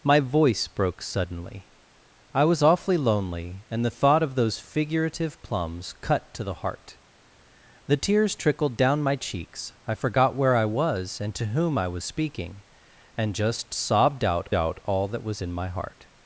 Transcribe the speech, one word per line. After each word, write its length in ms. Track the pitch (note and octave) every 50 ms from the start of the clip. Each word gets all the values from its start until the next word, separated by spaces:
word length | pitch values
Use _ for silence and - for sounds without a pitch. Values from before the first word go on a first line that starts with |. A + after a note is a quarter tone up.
| -
My 160 | C#3+ C#3+ D3+
voice 480 | C#3 B2 C3+ D#3 D#3 C3 G#2 - -
broke 360 | - _ - G2 F#2 F2 - -
suddenly. 640 | - - G2+ F2+ F2 F2+ E2+ F2 G2 G#2 G2 - _ _ _ _ _ _ _ _ _ _ _ _ _ -
I 100 | C3 D3
was 200 | E3 F3 C#3 D3
awfully 340 | D3+ F3 F3 - - F#3
lonely, 600 | E3+ C#3 A#2 G#2+ G#2 G2 F2+ E2+ E2+ E2+ F2 F#2 G2 - _
and 160 | A#2+ A2+ A#2
the 60 | A#2
thought 320 | - - - C#3 D3 D#3+ D#3+
of 100 | C#3 C3
those 240 | B2+ A#2 A2+ -
figurative 800 | - - - - D3+ D#3 D3+ D#3+ D#3+ D#3+ D#3+ - - E3 D#3 - _ -
plums 500 | - A#2+ F#2+ E2+ E2 E2+ F2 F2+ - - -
cut 320 | - - D#3+ - - - -
to 100 | - G#2+
the 120 | F#2 F#2
heart. 420 | - - F#2+ - - _ - - _ _ _ _ _ _ _ _ _ _ _ _ _ _ - _ - _
The 120 | - C#3+
tears 380 | C#3+ - - G3+ G#3+ G#3+ G3 -
trickled 400 | - - D#3 - - D#3 C#3+ A#2+
down 280 | G#2+ B2+ B2+ C#3+ D3+ D3
my 120 | C#3 C#3
cheeks; 580 | C3 - - - F2+ E2 _ - - - - - _ _
I 60 | - A2
forgot 420 | - - B2 G2+ C3 B2+ C3 -
where 200 | C3 C#3 C3 B2+
I 100 | A#2 A2
was, 560 | G#2+ G#2+ B2 D#3 E3 A#2+ F#2+ F#2 F2+ - -
and 140 | G#2 G#2+ G#2+
to 180 | - A#2 G#2 A2
whom 240 | D3+ E3+ E3+ D3
I 100 | A2+ F#2
was 160 | F2+ F2+ F2 -
speaking, 600 | - - - D#3 D3+ - - F2 F2 F#2+ G2 - _ _ _ _ _ _ _ - _ _
and 200 | - A2 G#2+ F#2+
just 400 | G#2 G#2 A2+ A#2+ - - _ -
sobbed 500 | - - - A2+ G#2 A#2+ D3 D3 B2 A2+
out 240 | F#2+ F2 E2+ - - -
out 260 | F2+ E2 E2 D#2+ - -
all 240 | - G2 F#2+ G2 G2
that 140 | G#2 F#2+ F#2
was 180 | A2 G#2+ -
in 100 | F#2+ F2+
my 160 | F2 F2 F2+
heart. 380 | F2+ F2+ F2+ - - - _ - _ _ _ _